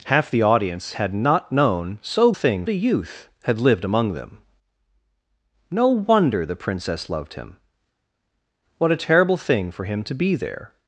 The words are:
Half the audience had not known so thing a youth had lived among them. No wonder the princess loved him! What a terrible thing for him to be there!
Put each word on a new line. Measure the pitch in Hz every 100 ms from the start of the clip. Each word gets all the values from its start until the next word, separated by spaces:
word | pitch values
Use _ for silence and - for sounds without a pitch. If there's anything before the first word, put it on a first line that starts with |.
Half | - 139 151
the | 120
audience | 107 113 98 87 -
had | - 101
not | 101 131 165 -
known | 139 139 87 87 104
so | - - 240
thing | 208 135 95 90
a |
youth | 196 240 165 82 - - _
had | - 110
lived | 127 101
among | 95 110 113
them. | 78 58 - _ _ _ _ _ _ _ _ _ _ _ _ _
No | 190 254
wonder | 240 202 220 160 104 80
the | 87
princess | - 95 - 82 -
loved | 80 73
him! | - 57 - _ _ _ _ _ _ _ _ _ _ _ _
What | 165
a | 160
terrible | - 165 185 185
thing | - 117 90
for | -
him | 98 104
to | 107
be | 131 185
there! | 170 58 - - _